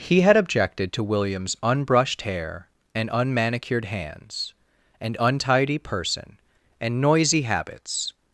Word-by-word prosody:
He 180 +1 +4
had 205 +3 +8
objected 175 - +1
to 115 - -2
William's 100 -3 -2
unbrushed 130 +1 +2
hair 90 -7 -7 0.3
and 110 0 -2
unmanicured 120 0 0
hands, 100 -7 -7 0.5
and 115 0 -6
untidy 135 +3 +3
person, 100 - -5 0.4
and 120 +3 -2
noisy 155 +1 +5
habits. 110 -6 -3
120 Hz, 115 wpm, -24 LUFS, 105-140 Hz, 0.5 s, had